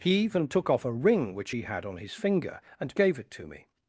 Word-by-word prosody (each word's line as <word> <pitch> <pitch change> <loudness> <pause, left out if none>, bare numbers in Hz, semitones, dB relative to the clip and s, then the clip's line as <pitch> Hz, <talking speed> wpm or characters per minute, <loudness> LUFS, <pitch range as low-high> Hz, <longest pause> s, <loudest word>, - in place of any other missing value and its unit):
He 185 +2 +4
even 185 -8 +1
took 185 +4 0
off - - +3
a 125 - -2
ring 125 - +3
which 100 - -7
he 120 -3 -4
had 105 -1 -6
on 95 -3 -9
his 100 +3 -11
finger, 200 -6 -1 0.2
and 135 -3 -7
gave 190 - +4
it 110 - -14
to - - -13
me. - - -18
145 Hz, 265 wpm, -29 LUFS, -, 0.2 s, He